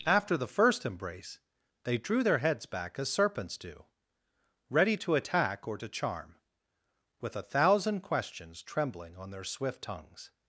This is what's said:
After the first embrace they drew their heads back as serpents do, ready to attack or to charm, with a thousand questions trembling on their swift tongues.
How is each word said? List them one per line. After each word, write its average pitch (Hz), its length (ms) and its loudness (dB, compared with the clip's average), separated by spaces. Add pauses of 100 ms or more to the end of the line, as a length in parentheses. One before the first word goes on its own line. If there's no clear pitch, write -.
After 190 300 4
the 131 120 -2
first - 360 4
embrace 92 560 -6 (440)
they 123 160 0
drew 233 240 0
their 180 160 4
heads 139 260 0
back 90 320 -8
as 135 140 -4
serpents 196 440 0
do, - 300 -14 (800)
ready 190 300 4
to - 160 0
attack 131 540 0
or 107 100 -4
to 113 140 -10
charm, 82 480 -6 (800)
with 117 160 -6
a 101 60 -4
thousand 190 580 2
questions 90 600 -6
trembling 87 560 -4
on 95 120 -10
their 95 140 -10
swift - 380 -6
tongues. - 480 -12 (200)